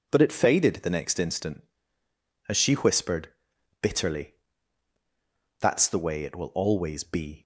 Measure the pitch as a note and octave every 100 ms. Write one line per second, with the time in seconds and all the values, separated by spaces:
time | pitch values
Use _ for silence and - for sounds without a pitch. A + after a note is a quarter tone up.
0 | _ C#3 D3+ - A#2+ E3 D3 - F2+ F2
1 | - - E2+ - E2 D2 _ _ _ _
2 | _ _ _ _ - G#2 - C#3 A2+ -
3 | - F2+ - _ _ _ _ _ - -
4 | F2 D2+ C#2+ _ _ _ _ _ _ _
5 | _ _ _ _ _ _ G#2+ - - G2
6 | E2 D2+ C#2+ F2+ E2 - G2 G#2 E2 D2+
7 | - F2 D2+ D#2